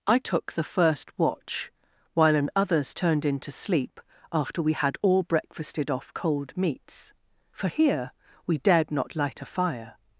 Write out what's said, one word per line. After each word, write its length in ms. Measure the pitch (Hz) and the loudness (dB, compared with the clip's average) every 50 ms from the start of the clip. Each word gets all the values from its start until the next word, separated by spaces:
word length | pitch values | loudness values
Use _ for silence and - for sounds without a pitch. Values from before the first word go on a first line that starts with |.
| _ | _
I 100 | - 233 | 2 2
took 360 | 254 _ - 185 - _ - - | 2 _ 0 -2 -2 _ -4 -4
the 100 | - 156 | -4 -6
first 540 | - - 190 175 160 151 - - - _ | -2 0 2 2 2 2 0 -8 -12 _
watch, 540 | - 170 139 - - _ - - - - - _ _ _ _ _ _ _ _ _ | 0 0 0 0 -4 _ -10 -8 -8 -8 -12 _ _ _ _ _ _ _ _ _
while 220 | 170 160 156 151 | 4 4 4 4
an 140 | 151 143 - _ | 2 0 0 _
others 380 | 196 196 180 180 156 135 - - | -2 0 2 0 0 0 -2 -4
turned 320 | - 185 170 160 151 143 | -2 0 0 0 2 0
in 140 | 147 139 139 | -2 -2 -2
to 100 | - - | -6 -8
sleep 480 | 135 - - - 190 147 127 - _ - _ _ _ _ - _ - | -8 -8 -4 0 0 0 -2 -4 _ -20 _ _ _ _ -14 _ -2
after 280 | 156 139 - - - | -2 -2 -2 -4 -2
we 120 | 151 156 151 | -2 0 0
had 240 | - - 139 139 - | 0 -2 -2 -2 0
all 220 | - 190 185 190 175 | 2 2 2 2 2
breakfasted 680 | _ 170 156 - _ - - 156 - - - 139 - | _ -2 -2 -2 _ -12 -10 -10 -6 -4 -4 -2 -2
off 220 | 139 127 - - _ | -2 -4 -6 -10 _
cold 440 | - - 165 147 143 143 135 - | -4 -2 -2 -2 -2 -4 -6 -4
meats, 560 | 180 190 170 131 - _ - - - - - _ _ _ _ _ _ _ _ | -2 -2 -2 -2 -4 _ -14 -14 -14 -14 -16 _ _ _ _ _ _ _ _
for 160 | _ - - | _ -4 -4
here 460 | 180 - - 320 294 180 135 123 131 _ _ _ _ _ _ _ | -4 0 2 2 2 2 0 -4 -8 _ _ _ _ _ _ _
we 120 | - 170 139 | -2 -2 2
dared 320 | _ 202 175 165 151 - | _ 4 4 4 4 2
not 240 | 151 143 - - - | -2 -2 -2 -2 -2
light 260 | 160 143 143 - - | -2 -2 -2 -4 -8
a 40 | 135 | -14
fire. 520 | - - - 180 175 135 117 113 123 - _ _ _ _ | -8 -4 -2 -2 -2 -4 -6 -10 -14 -18 _ _ _ _